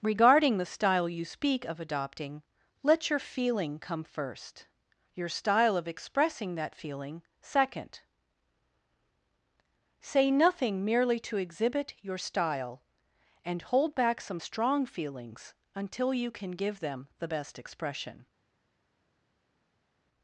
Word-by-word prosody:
Regarding 235 +4 +8
the 180 - -1
style 185 -2 +2
you 170 0 -5
speak 260 - -1
of 165 -9 -7
adopting, 145 -1 -5 0.4
let 315 +2 +4
your 290 - +3
feeling 230 - -2
come 165 0 -6
first, 140 -6 -9 0.5
your 175 -1 -5
style 210 +4 +4
of 170 -1 -3
expressing 210 - -1
that 155 -2 -4
feeling 145 +2 -9 0.2
second. 270 -2 0 2.0
Say 270 -1 +3
nothing 270 - +4
merely 235 +2 +3
to 225 -2 -5
exhibit 225 - -1
your 190 -2 -6
style 135 -9 -2 0.6
and 175 0 -4
hold 280 - +2
back 235 -3 +2
some 185 -4 -7
strong 255 - 0
feelings 135 - -9 0.2
until 200 +7 -2
you 240 -2 -1
can 205 -5 -8
give 200 +3 -3
them 140 -5 -6
the 165 - -5
best 155 -3 -5
expression. - - -8
195 Hz, 120 wpm, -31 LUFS, 165-250 Hz, 2.0 s, Regarding